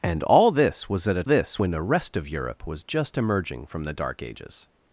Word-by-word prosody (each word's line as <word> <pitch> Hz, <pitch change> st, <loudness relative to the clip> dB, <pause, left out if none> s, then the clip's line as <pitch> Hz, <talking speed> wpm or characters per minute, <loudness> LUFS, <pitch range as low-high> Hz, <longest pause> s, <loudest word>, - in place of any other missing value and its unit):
And 80 Hz, -4 st, -2 dB
all -, -, +7 dB
this -, -, +1 dB
was 100 Hz, -1 st, -2 dB
at 95 Hz, -3 st, +1 dB
a 90 Hz, -, -2 dB
this 145 Hz, -6 st, +1 dB
when 95 Hz, -4 st, +1 dB
the 80 Hz, -2 st, -4 dB
rest -, -, -1 dB
of 70 Hz, -, -5 dB
Europe 75 Hz, -1 st, -8 dB
was 80 Hz, +1 st, -10 dB
just 155 Hz, -3 st, -3 dB
emerging 100 Hz, -7 st, -2 dB
from 80 Hz, -, -9 dB
the 75 Hz, +1 st, -6 dB
Dark 75 Hz, -, -6 dB
Ages. -, -, -12 dB
85 Hz, 230 wpm, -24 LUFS, 75-100 Hz, -, all